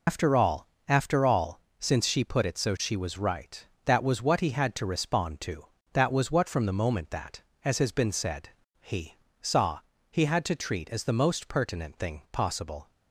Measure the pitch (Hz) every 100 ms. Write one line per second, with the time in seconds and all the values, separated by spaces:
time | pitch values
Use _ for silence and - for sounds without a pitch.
0 | - - 160 135 98 76 - _ - 143
1 | - 143 131 104 80 - _ _ - 127
2 | - - 117 135 92 - 110 95 - 104
3 | 90 95 101 87 - - - _ - 120
4 | 127 113 127 170 165 120 131 - 101 90
5 | - 113 85 78 - 76 - _ _ 135
6 | 127 131 131 160 180 139 104 95 117 107
7 | 76 80 - - _ _ 143 131 131 -
8 | 113 - 95 73 - _ _ _ - 98
9 | 82 _ _ _ - 139 92 76 _ _
10 | _ - 151 170 - 160 - 98 - 113
11 | - 117 156 - - 147 123 87 78 -
12 | 90 76 _ - 98 - 92 73 - _
13 | _